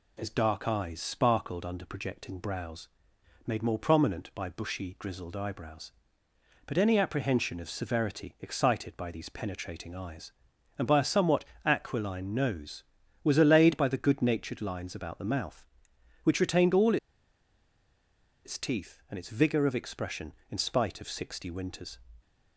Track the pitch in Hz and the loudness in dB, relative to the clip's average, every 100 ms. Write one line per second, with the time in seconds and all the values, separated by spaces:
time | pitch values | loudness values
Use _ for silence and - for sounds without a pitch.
0 | _ - 110 - 110 101 - 107 87 82 | _ -10 -4 2 2 2 0 -2 -2 -6
1 | - - 123 113 - 87 87 90 87 104 | -10 0 2 2 0 -8 -6 -8 -8 -8
2 | - - - 92 101 92 85 82 - _ | -8 -8 -12 -8 -6 -6 -8 -12 -16 _
3 | _ _ _ _ - 110 113 110 - 156 | _ _ _ _ -4 -2 0 0 4 6
4 | 139 85 - - 90 - 107 - 92 - | 6 0 -8 -8 -8 -6 -6 -4 -6 -6
5 | 98 90 87 98 101 98 80 78 - _ | -8 -6 -8 -4 -4 -6 -12 -14 -18 _
6 | _ _ _ _ _ _ - 165 214 220 | _ _ _ _ _ _ -2 2 4 4
7 | 180 147 139 123 - 87 82 - 107 117 | 2 0 2 2 2 -6 -8 -6 -2 0
8 | 110 - 80 _ - - 135 110 - - | 0 -4 -12 _ -10 0 2 2 -4 -8
9 | 87 85 - - 107 90 - 87 85 92 | -8 -8 -12 -8 -6 -6 -8 -10 -10 -10
10 | 90 80 - _ _ _ _ - 123 147 | -10 -12 -16 _ _ _ _ -6 2 2
11 | - 208 175 147 - - 151 139 - 120 | 4 2 4 2 0 -6 0 0 0 -4
12 | 104 92 95 113 135 87 73 - _ _ | -2 -4 -4 0 0 -2 -10 -14 _ _
13 | _ _ 156 139 151 156 165 156 135 131 | _ _ 2 6 8 10 8 6 0 2
14 | - 139 123 117 - 113 104 90 90 92 | 2 4 2 2 -2 -6 -4 -4 -6 -8
15 | 85 - 104 135 85 - _ _ _ _ | -8 -6 -2 -2 -4 -10 _ _ _ _
16 | _ _ - - 185 180 180 185 226 202 | _ _ 0 2 2 4 6 6 4 2
17 | _ _ _ _ _ _ _ _ _ _ | _ _ _ _ _ _ _ _ _ _
18 | _ _ _ _ - - - 117 - - | _ _ _ _ -14 -8 -4 -4 -4 -20
19 | _ 98 - 107 151 156 143 123 - - | _ -10 -8 2 2 4 2 0 -6 -8
20 | 104 - 78 - _ 104 - 131 104 - | -8 -6 -10 -14 _ -6 -2 0 0 -4
21 | - - - - 92 87 92 - 87 - | -12 -8 -8 -8 -8 -6 -8 -8 -14 -16
22 | - - _ _ _ | -20 -20 _ _ _